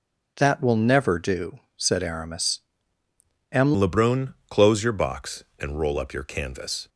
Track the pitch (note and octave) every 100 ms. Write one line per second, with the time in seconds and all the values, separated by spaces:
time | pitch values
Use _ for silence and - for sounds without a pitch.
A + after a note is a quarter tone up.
0 | _ _ _ - C#3+ - B2 A2+ A2+ C3+
1 | A#2+ E2+ G2 F2+ F2 - _ _ - F#2
2 | F2 D#2+ E2 D#2+ - - _ _ _ _
3 | _ _ _ _ _ C3 C#3 A#2+ G2 F#2+
4 | A#2 C3 C3 - _ - G#2 A2 A#2 G2
5 | C#2+ C#2 - - _ _ C#2+ D2 D2+ C#2+
6 | C2+ C#2 C#2+ - C#2 B1 - - -